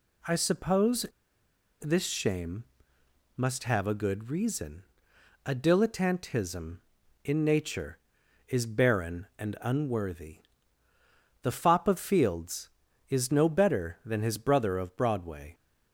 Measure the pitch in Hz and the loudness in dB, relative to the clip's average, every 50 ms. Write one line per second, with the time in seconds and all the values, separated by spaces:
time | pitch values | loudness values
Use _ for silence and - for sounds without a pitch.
0 | _ _ _ _ - - 170 165 - - 185 - - 160 190 196 202 233 247 233 | _ _ _ _ -4 -2 -2 0 0 -2 -2 -2 0 2 2 4 4 4 2 0
1 | - - _ _ _ _ _ _ _ _ _ _ _ _ _ _ - 147 160 185 | -4 -8 _ _ _ _ _ _ _ _ _ _ _ _ _ _ -2 0 0 0
2 | - - - - - 117 95 90 85 85 90 110 120 _ _ _ _ _ _ _ | 0 -2 -6 -2 -2 -2 -2 -2 -4 -6 -8 -8 -10 _ _ _ _ _ _ _
3 | _ _ _ _ _ _ _ - 123 131 127 - - 123 123 104 92 104 107 104 | _ _ _ _ _ _ _ -4 -4 -2 -4 -4 -2 0 0 2 2 0 -2 0
4 | 107 98 98 104 110 117 143 180 220 233 - - 85 73 73 92 98 _ _ _ | 0 -2 -2 -2 -6 -6 -4 -2 -2 -4 -4 -6 -8 -10 -10 -16 -18 _ _ _
5 | _ _ _ _ _ _ _ _ _ - 139 127 135 160 175 190 226 220 - - | _ _ _ _ _ _ _ _ _ -6 -6 0 4 4 6 6 4 2 0 0
6 | 185 185 180 175 - - - 120 98 87 90 87 82 80 87 - _ _ _ _ | 0 0 0 -2 -6 -4 -4 -2 -2 -2 -6 -8 -8 -10 -12 -14 _ _ _ _
7 | _ _ _ _ _ - 143 156 151 151 151 156 151 - - 95 78 71 - _ | _ _ _ _ _ -2 0 0 2 4 2 2 0 -2 -6 -6 -6 -8 -12 _
8 | _ _ _ _ _ _ _ _ _ _ 131 123 117 117 110 110 127 127 113 95 | _ _ _ _ _ _ _ _ _ _ -2 -2 -2 -2 2 4 4 4 4 2
9 | 85 85 87 87 92 _ _ - 107 107 101 - - 117 127 143 151 135 120 110 | 0 -4 -8 -8 -10 _ _ -8 -8 -8 -6 -4 -2 -2 0 0 0 -2 -2 -2
10 | 101 95 85 82 76 78 80 _ _ _ _ _ _ _ _ _ _ _ _ _ | -2 -4 -6 -8 -12 -16 -16 _ _ _ _ _ _ _ _ _ _ _ _ _
11 | _ _ _ _ _ _ _ _ - 131 - - - 175 170 180 - 214 190 - | _ _ _ _ _ _ _ _ -4 -4 -4 2 4 6 6 6 4 2 0 0
12 | - - 202 180 131 101 85 85 82 - - - - _ _ _ _ _ _ _ | 0 2 4 4 4 4 2 -2 -8 -10 -12 -12 -12 _ _ _ _ _ _ _
13 | _ _ 135 131 127 - 147 143 156 165 156 170 196 202 143 98 85 82 - _ | _ _ -2 -2 0 2 4 4 4 4 4 4 2 4 2 0 -2 -6 -10 _
14 | _ 110 113 107 107 117 107 104 - 139 143 139 110 98 92 92 92 90 _ - | _ -4 -2 0 0 0 -2 -2 0 2 2 2 2 0 0 -2 -4 -6 _ -2
15 | 127 117 107 98 87 85 76 73 71 76 - _ _ _ _ _ _ _ | 0 0 0 -2 -6 -10 -12 -12 -14 -18 -20 _ _ _ _ _ _ _